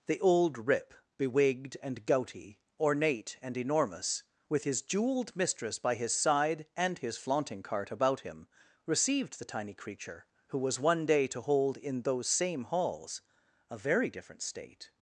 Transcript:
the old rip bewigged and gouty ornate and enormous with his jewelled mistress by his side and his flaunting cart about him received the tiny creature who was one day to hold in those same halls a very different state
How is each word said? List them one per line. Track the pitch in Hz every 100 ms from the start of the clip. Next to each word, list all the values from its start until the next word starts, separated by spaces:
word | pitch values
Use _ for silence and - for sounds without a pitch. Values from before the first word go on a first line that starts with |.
| -
the | 160
old | 185 175 170 127
rip | 113 110 - - _ -
bewigged | 135 123 139 127 135 -
and | 139 113
gouty | 107 135 120 95 98 104 _ _
ornate | 151 147 156 120 - -
and | 131
enormous | 123 123 151 123 87 - - _ _ _
with | 147
his | 147 127
jewelled | - 190 240 262 226
mistress | 170 180 - 110 -
by | 123
his | 113 117
side | - 160 143 151 160 151
and | - 185 175
his | 117 110
flaunting | - 143 143 98
cart | - 104 101
about | 110 131 135
him | 85 80 80 _ _ _
received | - 156 - 277 196 -
the |
tiny | - 117 104
creature | 98 - 98 - 85 - _ _
who | 139
was | 131 123
one | 147 170
day | 151 151 131
to | 127
hold | 123 143 135 120
in | 139 127
those | 127 127 113
same | - 180 156
halls | 113 175 151 78 80 - _ _ _ _ _
a | 113
very | 123 190 202
different | 95 - -
state | - - 64 - - _ _